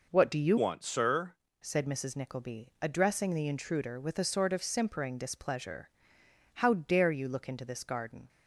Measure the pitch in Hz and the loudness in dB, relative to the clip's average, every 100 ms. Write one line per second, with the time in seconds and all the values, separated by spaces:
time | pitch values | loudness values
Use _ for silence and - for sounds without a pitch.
0 | _ 175 123 151 147 214 104 82 - - | _ 4 6 4 4 4 4 0 -4 2
1 | 117 147 180 _ _ _ - 151 139 135 | 2 2 -2 _ _ _ -4 -2 -2 -4
2 | 139 139 131 131 123 113 117 _ 156 147 | -6 -8 -8 -8 -8 -12 -14 _ -4 2
3 | 190 - 196 165 147 143 - 160 123 123 | 2 2 -2 0 0 -4 -2 -2 -2 -6
4 | 147 165 180 196 190 180 - - 226 - | -4 -2 -2 2 2 0 -2 -2 -2 -2
5 | 135 127 127 - - 127 98 78 - _ | -4 -4 -6 -6 -6 -6 -6 -10 -14 _
6 | _ _ _ _ _ - 247 202 147 180 | _ _ _ _ _ 2 4 4 4 4
7 | 175 143 135 131 - 127 127 120 - 123 | 6 2 -2 -4 -6 -8 -8 -8 -4 -6
8 | 113 120 123 _ | -6 -12 -18 _